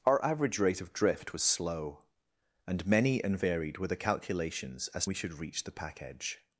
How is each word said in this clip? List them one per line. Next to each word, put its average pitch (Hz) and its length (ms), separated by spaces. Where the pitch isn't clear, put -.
Our 135 200
average 147 320
rate 92 240
of 87 120
drift - 380
was 82 120
slow, 80 600
and 90 200
many 117 360
and 98 140
varied 82 400
were 92 100
the 90 80
calculations 82 1000
as - 100
we 95 80
should 85 200
reach 76 300
the - 80
pack - 300
edge. 62 360